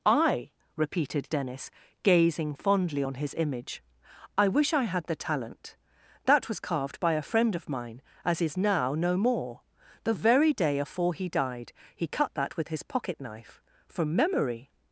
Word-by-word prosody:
'I!' -, -, +3 dB, 0.3 s
repeated 155 Hz, -2 st, -1 dB
Dennis, 135 Hz, -3 st, -4 dB, 0.3 s
gazing 170 Hz, -5 st, +4 dB
fondly 180 Hz, -6 st, +1 dB
on 135 Hz, -1 st, -3 dB
his 145 Hz, +1 st, -4 dB
image. 145 Hz, -7 st, -3 dB, 0.6 s
'I 205 Hz, -1 st, +6 dB
wish 295 Hz, -, +3 dB
I 290 Hz, -5 st, +3 dB
had 180 Hz, -6 st, -2 dB
the 165 Hz, -, -1 dB
talent. 135 Hz, -9 st, -5 dB, 0.5 s
That -, -, +6 dB
was -, -, -4 dB
carved 135 Hz, +1 st, -3 dB
by 170 Hz, -2 st, +3 dB
a 155 Hz, -2 st, -2 dB
friend 225 Hz, -4 st, +3 dB
of 170 Hz, -, -7 dB
mine, 120 Hz, -2 st, -6 dB, 0.2 s
as 175 Hz, -1 st, +1 dB
is 165 Hz, 0 st, -1 dB
now 185 Hz, -10 st, +2 dB
no 175 Hz, +3 st, +1 dB
more. 245 Hz, +5 st, 0 dB, 0.4 s
The 225 Hz, -, +2 dB
very 265 Hz, +9 st, +5 dB
day 150 Hz, -, +1 dB
afore 175 Hz, +5 st, -1 dB
he 185 Hz, +3 st, -4 dB
died, 125 Hz, -6 st, -3 dB, 0.2 s
he 170 Hz, -, -2 dB
cut 295 Hz, -, -1 dB
that 140 Hz, +2 st, -2 dB
with 160 Hz, -, -3 dB
his 155 Hz, -1 st, -5 dB
pocket 205 Hz, -, -4 dB
knife 115 Hz, -4 st, -12 dB, 0.3 s
from 160 Hz, -2 st, -2 dB
memory! 140 Hz, -, +1 dB
160 Hz, 170 wpm, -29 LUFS, 140-190 Hz, 0.6 s, I